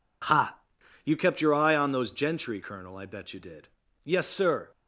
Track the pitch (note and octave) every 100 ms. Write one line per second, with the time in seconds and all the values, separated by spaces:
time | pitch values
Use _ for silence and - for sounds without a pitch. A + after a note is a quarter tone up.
0 | _ _ - D3+ A#2 - _ _ _ -
1 | - D3+ F3+ - D#3 D3 D#3 D3+ C#3+ C3
2 | A#2+ - C#3+ E3 - G#2 - G2 F2+ F#2+
3 | F#2+ G2+ F2+ F#2+ E2+ D#2 - _ _ _
4 | C#3+ F3+ - - F#3 B2+ - _